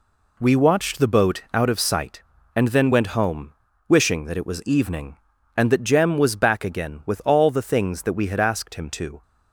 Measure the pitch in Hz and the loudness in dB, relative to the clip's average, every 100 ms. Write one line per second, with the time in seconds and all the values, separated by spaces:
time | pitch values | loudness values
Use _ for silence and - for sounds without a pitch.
0 | _ _ _ _ 123 131 147 196 - - | _ _ _ _ 2 4 4 4 -2 -2
1 | 131 107 95 - _ 113 123 113 - 90 | 2 4 4 0 _ -2 0 0 -2 -4
2 | 69 - _ _ _ 113 120 131 131 123 | -6 -16 _ _ _ -2 0 2 2 2
3 | 98 113 98 78 73 _ _ _ _ 165 | 2 -2 -2 -2 -10 _ _ _ _ 2
4 | - 82 76 85 - 87 113 143 101 80 | 2 -4 -4 -8 -6 -8 -2 -2 0 -6
5 | 69 71 _ _ _ - 117 127 113 143 | -10 -18 _ _ _ -2 2 0 2 2
6 | 165 156 139 107 117 107 98 87 80 76 | 2 2 0 2 0 0 -4 -6 -8 -10
7 | 87 104 - 147 156 131 - 131 95 90 | -8 -4 2 2 2 0 -2 -2 -2 -4
8 | - 92 98 98 107 110 - - 76 - | -4 -4 -4 -2 -2 -4 -10 -12 -12 -10
9 | 78 76 _ _ _ | -12 -12 _ _ _